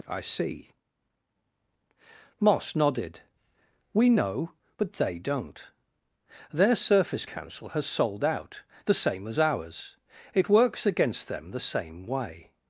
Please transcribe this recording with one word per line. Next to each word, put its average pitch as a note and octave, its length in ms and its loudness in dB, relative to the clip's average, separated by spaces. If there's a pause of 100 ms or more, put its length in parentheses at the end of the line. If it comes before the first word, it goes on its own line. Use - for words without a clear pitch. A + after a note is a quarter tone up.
"I F#2+ 140 -6
see." - 500 -6 (1700)
Moss G#3 360 4
nodded. B2+ 460 0 (720)
"We A#3+ 160 4
know, C#3 440 0 (240)
but G3+ 160 -4
they F2+ 260 -2
don't. G#2+ 520 -6 (840)
Their G3 220 4
Surface - 500 2
Council - 460 -12
has D3+ 160 -2
sold A2 380 -2
out, C#3+ 400 -4 (220)
the G3+ 80 4
same G2+ 340 0
as A2+ 120 -2
ours. A2+ 560 -2 (380)
It F#3 160 2
works A3 380 4
against E3 420 0
them E2+ 240 -8
the B2 80 -4
same F2 460 -6
way. G2+ 460 -8 (180)